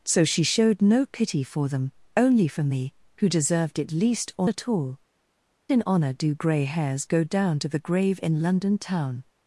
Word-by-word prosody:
So 175 - +4
she 160 +2 +2
showed 220 +5 +3
no 225 +7 +5
pity 215 - -2
for 145 +2 -3
them, 135 -1 -4 0.3
only 235 -5 +5
for 150 +3 -4
me, 135 -1 -3 0.2
who 205 -2 +2
deserved 165 -1 +1
it 150 - -5
least 215 +8 0
or 185 - +1
at 215 -1 -3
all. 140 - -3 0.7
In 240 -4 +3
honour 160 -8 +1
do 150 +2 -2
grey 155 -3 0
hairs 140 -2 -3
go 165 -1 +1
down 175 -2 0
to 160 - -3
the 155 +1 -3
grave 185 +4 0
in 160 -1 0
London 185 +4 +1
Town. 140 -10 -5
165 Hz, 190 wpm, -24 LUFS, 145-195 Hz, 0.7 s, no